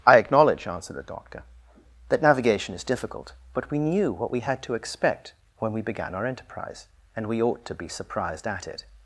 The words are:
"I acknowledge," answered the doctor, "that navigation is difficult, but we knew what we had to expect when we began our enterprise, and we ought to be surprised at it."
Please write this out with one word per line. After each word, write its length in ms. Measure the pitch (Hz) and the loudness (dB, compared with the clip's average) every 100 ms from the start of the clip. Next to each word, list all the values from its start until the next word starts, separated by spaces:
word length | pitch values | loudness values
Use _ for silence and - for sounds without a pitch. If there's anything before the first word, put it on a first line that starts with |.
"I 120 | - 127 | 10 8
acknowledge," 500 | 101 143 151 82 - | 8 6 6 4 -4
answered 280 | 87 - | -8 -10
the 80 | - | -12
doctor, 400 | - - - - - - _ - - - - | -12 -14 -14 -18 -18 -20 _ -20 -20 -20 -2
"that 120 | 127 | 4
navigation 520 | 151 131 120 101 - | 6 6 4 2 -2
is 100 | 90 | -8
difficult, 500 | - 127 - - - - - | -4 -4 -4 -10 -16 -20 -8
but 160 | - - | -8 -4
we 100 | 147 | -2
knew 320 | 151 185 175 | 0 0 -2
what 200 | 90 117 | -2 -4
we 80 | 123 | -4
had 220 | 131 131 | -4 -4
to 100 | - | -4
expect 600 | 113 - - 156 - - _ _ _ | -6 -6 -2 -2 -2 -12 _ _ _
when 140 | 113 | -4
we 80 | 107 | -4
began 340 | 101 - 90 | -6 -6 -6
our 100 | 92 | -4
enterprise, 640 | 120 127 - - - - - _ _ | -6 -6 -12 -12 -12 -14 -20 _ _
and 120 | - 107 | -10 -4
we 140 | 113 | 0
ought 240 | 120 - | 0 -2
to 100 | - | -8
be 120 | 90 82 | -12 -10
surprised 600 | - - - 85 78 113 | -12 -8 -6 -6 -6 -8
at 200 | 98 - | -8 -10
it." 180 | - - - | -14 -18 -20